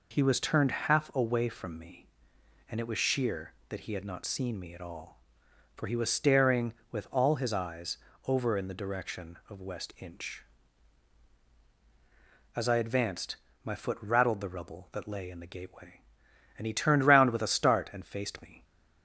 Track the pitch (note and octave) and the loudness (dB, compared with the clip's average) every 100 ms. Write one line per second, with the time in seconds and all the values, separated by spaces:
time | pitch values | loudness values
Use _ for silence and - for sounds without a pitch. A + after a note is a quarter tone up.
0 | _ - C3+ B2+ - D3+ C#3 - - D3+ | _ 2 2 2 2 4 4 0 2 2
1 | - C3+ A2+ A#2 A#2+ - F2+ E2 E2 - | 2 -2 0 0 0 -4 -10 -10 -12 -18
2 | - _ _ _ _ _ - A2 A#2 A2 | -20 _ _ _ _ _ -8 -6 -4 -2
3 | - - B2 E2 D#2+ _ _ G#2 - G2+ | -2 0 0 -2 -8 _ _ -10 -6 -6
4 | G2+ F#2 - - B2 G#2+ F2 E2+ F2 E2 | -6 -8 -6 -4 -4 -4 -8 -10 -10 -10
5 | E2 - _ _ _ _ _ - G2+ A#2 | -12 -20 _ _ _ _ _ -8 -4 -2
6 | A2+ - D3 C3+ C3 B2+ A#2 - _ A2 | -2 2 4 6 6 4 0 -6 _ -8
7 | - C3+ C3+ C#3+ B2+ G#2 F2 E2 F2 - | -2 2 2 2 0 -2 -4 -8 -10 -12
8 | - _ - C3 A#2+ G2+ F#2+ F#2 G2 F#2+ | -14 _ -2 0 2 0 -2 -6 -4 -4
9 | - - E2 E2+ - G2 F#2+ F2 - - | -6 -10 -12 -16 -16 -12 -10 -8 -10 -12
10 | F2+ F2 - - - _ _ _ _ _ | -14 -10 -12 -12 -18 _ _ _ _ _
11 | _ _ - _ _ _ _ _ _ _ | _ _ -20 _ _ _ _ _ _ _
12 | _ _ - _ _ - A2+ A#2+ A2+ B2+ | _ _ -20 _ _ -4 0 0 2 0
13 | A2 F2 - - _ _ A2+ G#2+ - A2 | 0 -4 -10 -14 _ _ -8 -4 -4 -6
14 | G#2 A#2+ B2 G#2 G2 F2+ E2 E2+ F2+ G#2 | 2 4 4 2 -4 -8 -10 -14 -10 -10
15 | G#2 G2+ F#2 F2 E2+ F2+ F#2 - - - | -6 -8 -8 -10 -12 -12 -12 -14 -20 -20
16 | _ _ _ _ _ - A2 A2 - C#3+ | _ _ _ _ _ -6 -4 0 4 6
17 | C3+ C#3 C3 A2 A2 - C#3+ A2 - G2 | 10 10 8 4 -2 2 4 4 0 -12
18 | - G2+ G2+ - F#2+ F#2+ _ _ _ _ | -10 -8 -8 -10 -20 -20 _ _ _ _